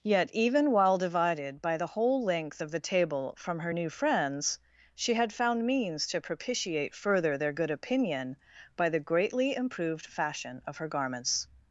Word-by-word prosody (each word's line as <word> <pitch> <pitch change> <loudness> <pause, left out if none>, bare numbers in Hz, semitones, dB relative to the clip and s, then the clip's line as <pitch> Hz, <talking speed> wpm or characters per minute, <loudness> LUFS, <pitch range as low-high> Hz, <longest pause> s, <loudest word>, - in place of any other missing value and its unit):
Yet, 200 -5 +3
even 270 +6 +4
while 190 -3 +6
divided 170 -6 0
by 165 -1 0
the 175 - -2
whole 240 +9 +1
length 165 -4 -2
of 155 -1 -7
the 165 - -2
table 150 -6 0
from 175 -2 -5
her 170 +1 -3
new 170 -1 -2
friends, 150 - +1 0.3
she 235 - +1
had 230 -2 +1
found 235 -1 +1
means 235 - +1
to 175 - -2
propitiate 170 - -3
further 185 -7 +2
their 150 +1 0
good 160 +1 -2
opinion 145 - -1 0.4
by 175 -1 +2
the 165 0 +1
greatly 210 - +1
improved 170 -11 -3
fashion 150 -4 -5
of - - -8
her 160 - -5
garments. 130 -5 -1
170 Hz, 170 wpm, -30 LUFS, 150-225 Hz, 0.4 s, while